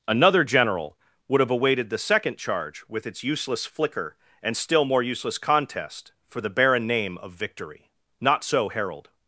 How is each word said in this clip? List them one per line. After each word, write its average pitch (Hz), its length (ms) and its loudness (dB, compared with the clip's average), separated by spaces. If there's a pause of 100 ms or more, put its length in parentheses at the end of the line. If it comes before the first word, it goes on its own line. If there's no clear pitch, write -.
Another 165 360 4
general 107 540 2 (300)
would 135 140 4
have 123 100 2
awaited 123 380 0
the 110 80 -4
second 202 400 0
charge 82 520 -6
with 110 160 -6
its 107 180 -10
useless 135 420 -4
flicker 101 520 -6 (240)
and 113 160 -4
still 156 300 2
more 131 180 2
useless 123 340 -4
contest - 760 -2 (160)
for 120 120 -8
the 104 80 -4
barren 123 380 2
name 104 300 -2
of 92 160 -14
victory. 87 580 -10 (300)
Not 135 220 2
so 120 260 0
Harold. 92 400 -6 (180)